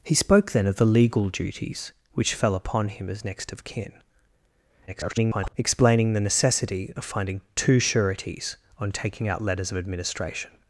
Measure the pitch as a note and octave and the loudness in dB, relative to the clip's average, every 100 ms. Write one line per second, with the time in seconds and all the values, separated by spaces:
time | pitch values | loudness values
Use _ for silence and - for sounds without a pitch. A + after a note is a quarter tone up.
0 | - D#3 - G3 G3 A#2 G2 F#2+ A2 A2+ | 2 0 6 4 6 2 2 4 6 6
1 | A#2+ A#2 G2 - F#2+ - - - - _ | 6 4 -2 -2 -6 -6 -8 -8 -12 _
2 | _ - A2 - A2+ F#2+ - A2+ G#2 G2+ | _ -4 -2 0 0 0 -2 -2 -2 -6
3 | F#2+ G2+ G2+ F#2+ - G2 - - F#2+ - | -8 -6 -8 -8 -12 -12 -10 -10 -10 -14
4 | _ _ _ _ _ _ _ _ - - | _ _ _ _ _ _ _ _ -16 -10
5 | - - A2 G2+ F#2+ - B2 - A#2+ A#2 | -4 0 0 0 -4 -4 -4 4 6 6
6 | A2+ G#2+ G2+ - D#3+ - A2+ F#2+ F#2+ - | 4 2 0 2 2 2 -2 -6 -8 -10
7 | - - F#2+ F#2+ _ - - B2+ - A#2 | -8 -6 -4 -6 _ -2 4 4 4 2
8 | G2 F#2+ - - - - _ - G2+ - | 0 -2 -8 -8 -10 -12 _ -8 -6 -4
9 | G#2+ - A2 F2+ G#2 F#2 F#2 F#2+ F#2 F2+ | -6 -4 -4 -2 -2 -2 -2 -4 -4 -6
10 | F2 - D#2+ - - _ | -6 -6 -6 -6 -12 _